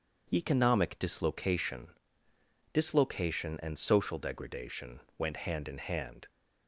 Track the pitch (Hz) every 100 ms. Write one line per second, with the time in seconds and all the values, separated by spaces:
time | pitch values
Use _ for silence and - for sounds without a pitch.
0 | _ _ _ 170 - 131 123 117 87 -
1 | 90 - 82 - 98 90 - 64 58 _
2 | _ _ _ _ _ _ _ 156 151 151
3 | 135 - 85 - 80 78 80 78 - 104
4 | - 78 69 67 67 67 62 - 64 62
5 | - - 80 76 - 80 71 69 - 85
6 | 64 58 - _ _ _